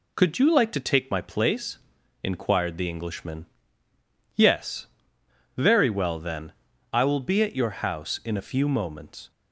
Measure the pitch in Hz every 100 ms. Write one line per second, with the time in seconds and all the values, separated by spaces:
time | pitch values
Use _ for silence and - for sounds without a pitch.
0 | _ - 180 - 285 320 226 147 - 139
1 | - 95 - - 117 240 - - _ _
2 | _ _ 92 92 - 95 87 85 90 85
3 | 85 - 82 80 82 _ _ _ _ _
4 | _ _ _ - 208 95 - - - _
5 | _ _ _ _ _ - 151 226 139 98
6 | 90 82 85 78 80 _ _ _ _ 120
7 | 139 143 127 196 214 131 113 - 101 80
8 | 78 - 117 104 - 131 143 131 87 76
9 | - - - _ _